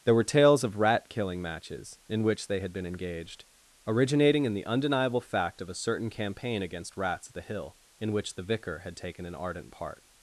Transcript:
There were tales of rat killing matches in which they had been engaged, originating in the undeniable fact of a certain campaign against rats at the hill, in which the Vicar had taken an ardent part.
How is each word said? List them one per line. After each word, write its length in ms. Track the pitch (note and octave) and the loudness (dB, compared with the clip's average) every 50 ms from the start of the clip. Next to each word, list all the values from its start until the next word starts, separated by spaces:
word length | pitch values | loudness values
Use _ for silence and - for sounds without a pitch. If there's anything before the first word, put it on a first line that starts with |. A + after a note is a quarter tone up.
| _ | _
There 120 | B2 A2+ | 6 6
were 80 | A#2 A2 | 6 4
tales 400 | - - D3 C#3+ D3 D3 C3+ B2+ | 4 6 8 8 8 8 6 2
of 140 | A2+ G2 | -2 0
rat 320 | G#2 G#2+ G#2+ A#2 - - _ | 2 4 4 4 2 0 _
killing 320 | - A#2 G2+ F#2 F2+ F2+ | -4 -4 -2 -2 -4 -4
matches 580 | F2+ E2+ D#2+ D#2+ - - - - - - - _ _ - | -6 -6 -8 -8 -10 -12 -12 -12 -12 -16 -18 _ _ -4
in 140 | A2 A2 G#2+ | -2 2 2
which 240 | A2 G#2+ - - | 2 0 0 -2
they 120 | - G#2 F#2+ | -4 -2 -2
had 140 | F#2+ F#2 F2 | -2 -4 -6
been 140 | F#2+ F#2 | -6 -6
engaged, 580 | F2 F2+ F2 F2+ F2 E2+ E2 E2+ E2 - - - _ _ _ _ _ _ _ _ | -6 -6 -6 -6 -6 -6 -8 -10 -12 -16 -20 -20 _ _ _ _ _ _ _ _
originating 600 | A2 A2 A#2 C3+ B2+ D3 D3 D3 D3 D3 D3 C#3+ | 0 2 2 4 4 4 6 6 6 6 4 2
in 80 | A#2+ G2+ | 0 0
the 120 | G2 - | -2 -2
undeniable 560 | - A#2 C3 C#3 D3 C#3+ C3 C3 B2+ A#2+ B2 | 0 0 0 2 2 2 2 2 2 0 -2
fact 400 | - - - G2+ F2 F2 - - | -2 -2 -2 0 0 -2 -4 -8
of 80 | F#2 E2+ | -12 -10
a 60 | F2+ | -10
certain 340 | - - A2+ A#2 E2+ A2+ A2 | -4 -2 -2 -2 -2 -4 -6
campaign 540 | - - G#2+ G2+ G2+ - - B2 A#2 G2+ F#2+ | -4 -4 -6 -6 -6 -6 -6 -4 -2 -2 -4
against 340 | E2+ F2+ F2 F2 - - | -4 -8 -10 -12 -12 -6
rats 320 | G2 G2 F#2 E2+ D#2 - | -4 -2 -2 -2 -4 -8
at 60 | - | -14
the 80 | - F2+ | -14 -14
hill, 360 | - - G#2+ G2 D2 C#2 - _ _ _ _ _ | -10 -8 -8 -8 -8 -10 -14 _ _ _ _ _
in 140 | A2 A2 | -4 -2
which 220 | G#2 G#2 G2 - - | -2 -2 -4 -4 -10
the 80 | - | -10
Vicar 360 | F2+ F2+ A2+ G#2+ - F#2 D#2+ D2+ | -4 -4 -4 -4 -2 -8 -10 -8
had 180 | - F#2 E2+ | -10 -12 -12
taken 300 | - - F2+ E2+ - F#2 | -10 -12 -12 -10 -10 -12
an 80 | F2 F2 | -10 -8
ardent 360 | C#2+ F2 F2+ E2+ F2 - A1+ | -6 -6 -6 -6 -8 -12 -16
part. 340 | - - E2+ D#2+ - - _ _ _ _ | -14 -10 -10 -10 -10 -14 _ _ _ _